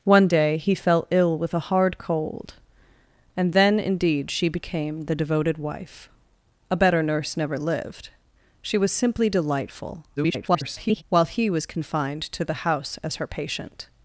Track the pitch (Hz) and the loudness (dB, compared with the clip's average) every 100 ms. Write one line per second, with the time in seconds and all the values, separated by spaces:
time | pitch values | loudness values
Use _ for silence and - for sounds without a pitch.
0 | - 196 190 170 151 160 202 190 - 170 | 6 6 8 6 4 2 0 2 4 2
1 | - 185 175 160 165 170 - 185 185 - | 4 2 4 2 -2 -2 0 2 2 0
2 | - 160 160 - - - _ _ _ _ | -4 -4 -2 -8 -14 -20 _ _ _ _
3 | _ _ _ - 180 180 202 214 - 185 | _ _ _ -2 2 6 6 4 0 0
4 | 175 147 139 - 170 170 - 170 151 156 | 2 0 -2 -2 -2 -2 -6 -4 -4 -6
5 | 151 156 151 156 156 156 147 - 180 - | -4 -4 0 0 0 -2 -6 -8 -14 -18
6 | - _ _ _ _ _ _ 180 190 170 | -20 _ _ _ _ _ _ 2 4 4
7 | 156 151 147 - 151 143 147 151 - - | 2 -2 -4 -4 -4 -2 -2 -4 -6 -14
8 | - _ _ _ _ _ - 208 190 - | -20 _ _ _ _ _ -4 0 0 0
9 | 240 226 226 190 151 139 104 - - 165 | -2 2 2 2 0 -2 -4 -10 -12 -12
10 | - - 156 - - 180 131 - - 214 | -10 -2 -2 -2 0 0 -2 -6 -2 -4
11 | - 170 165 - 226 165 - 170 151 156 | 2 2 2 0 0 0 -2 -6 -4 -4
12 | 139 151 - - 170 147 170 147 123 - | -4 -6 -10 -2 -2 0 -2 -2 -4 -10
13 | 160 - 147 - 147 - 139 - - _ | -8 -8 -8 -6 -8 -8 -10 -16 -20 _